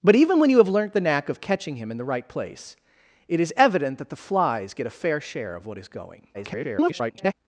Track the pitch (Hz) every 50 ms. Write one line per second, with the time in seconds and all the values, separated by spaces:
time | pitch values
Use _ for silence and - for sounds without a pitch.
0 | - 185 208 247 320 320 370 311 311 277 262 240 214 185 190 208 214 202 - 208
1 | 180 160 147 143 147 - 135 - - - 196 185 - 160 143 120 113 110 113 117
2 | 123 135 131 123 123 - - 143 104 87 - - - - - _ _ _ _ _
3 | _ _ _ _ _ - 175 165 170 160 - - 262 262 185 170 143 131 135 -
4 | 143 _ 147 - - - 196 190 180 143 117 110 98 98 - - 123 113 - -
5 | - 170 151 147 - - - 151 113 98 87 85 95 110 104 98 92 - - 107
6 | 90 90 87 - _ _ _ 101 101 - 190 220 285 - 110 - 311 349 - -
7 | 120 117 _ - - 190 - _ _